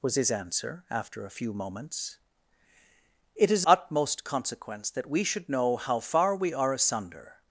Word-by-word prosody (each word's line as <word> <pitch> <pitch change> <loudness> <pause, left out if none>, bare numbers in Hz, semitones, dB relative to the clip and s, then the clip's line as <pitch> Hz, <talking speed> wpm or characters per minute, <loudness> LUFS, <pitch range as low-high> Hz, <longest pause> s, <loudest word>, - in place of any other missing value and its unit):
was 135 - 0
his 135 -3 +4
answer 110 - -3
after 110 -3 -6
a 100 - -14
few 115 +1 -6
moments.... 105 - -7 1.2
"It 210 0 +5
is 200 -5 +3
utmost 155 -5 +4
consequence 115 -5 -5
that 130 +2 -7
we 190 +7 +1
should 195 -2 -2
know 125 -2 +1
how 120 -3 -1
far 175 - +2
we 185 -3 -2
are 135 0 +1
asunder." 105 -10 0
135 Hz, 160 wpm, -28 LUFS, 115-175 Hz, 1.2 s, It